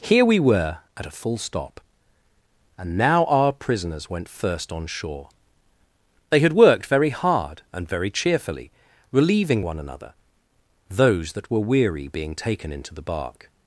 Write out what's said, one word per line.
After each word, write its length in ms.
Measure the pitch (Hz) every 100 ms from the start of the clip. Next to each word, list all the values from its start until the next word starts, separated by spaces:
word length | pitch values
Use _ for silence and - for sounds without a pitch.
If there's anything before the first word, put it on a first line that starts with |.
Here 240 | - 233
we 140 | 240 214
were 400 | 135 101 78 80 _ -
at 80 |
a 60 | 78
full 260 | - 113 113
stop, 420 | - 87 69 - _ _ _ _ _ _ _ _ _ -
and 200 | 90 87
now 260 | 127 170
our 280 | 165 139 139
prisoners 560 | 135 - 113 87 78 -
went 180 | 87 85
first 440 | - 101 85 -
on 160 | 82 80
shore; 420 | - 82 71 69 _ _ _ _ _ _ _ _ _ _
they 80 | 151
had 140 | 160
worked 340 | 170 220 110 -
very 240 | 139 151
hard 520 | 123 180 147 73 71 _
and 140 | 90 85
very 220 | 87 98
cheerfully, 600 | - 175 165 - 71 60 _ _ _ _
relieving 520 | 131 160 208 175 113
one 180 | 87 78
another, 340 | 71 64 - _ _ _ _ _ _ _ _
those 440 | 95 131 92 80
that 180 | - -
were 100 | 113
weary 480 | 107 135 110 78 69
being 280 | 78 78 78
taken 360 | 113 110 80
into 220 | 71 -
the 80 | 80
bark. 480 | 80 80 62 _ - _